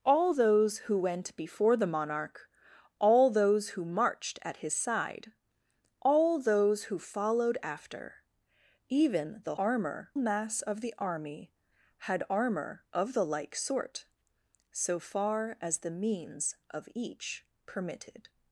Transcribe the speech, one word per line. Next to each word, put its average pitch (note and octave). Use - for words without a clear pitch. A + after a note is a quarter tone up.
All E4
those G#3+
who G3+
went F3+
before G#3+
the G#3+
monarch, D3+
all A#3+
those G#3
who F3
marched F#3
at -
his D#3
side, -
all D#4+
those G#3
who G3
followed A3+
after, -
even A#3
the D3+
armor G3+
mass A3
of G#3+
the A#3+
army D#3+
had F#3
armor G#3
of G#3
the G3+
like D3+
sort, -
so -
far G#3+
as E3
the E3+
means F3+
of D3+
each -
permitted. -